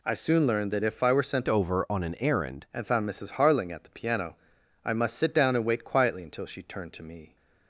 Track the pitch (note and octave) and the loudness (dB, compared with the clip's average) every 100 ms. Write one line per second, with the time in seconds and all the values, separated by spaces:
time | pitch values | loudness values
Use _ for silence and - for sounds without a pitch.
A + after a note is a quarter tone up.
0 | - A2+ - E3 C#3 G#2+ G#2 G#2 A2 - | -4 -4 2 4 4 2 0 0 -2 2
1 | B2 C3+ C3+ C3+ B2 A2 F2 F#2 - G2+ | 2 2 2 -2 2 2 2 0 0 -2
2 | E2+ E2+ C#3 A#2+ C2+ C#2 - - G#2+ A#2 | -2 -2 0 0 -2 -8 -10 -12 0 0
3 | G#2 F#2+ G2+ - D3 C#3 F2+ E2 - - | 0 -6 -10 2 4 4 -2 -10 -14 -8
4 | A#2 A2+ E2+ - _ _ _ _ - A2+ | -4 -2 -4 -10 _ _ _ _ -4 0
5 | A#2 - D#3 D#3 C3 B2 A2+ A#2 - C#3 | -2 0 0 4 4 2 2 -2 0 2
6 | B2+ F2 E2 - F#2 - - G2+ E2+ - | 2 0 -12 -10 -10 -10 -12 -12 -12 -12
7 | D#2+ E2+ D#2 _ _ _ | -14 -14 -18 _ _ _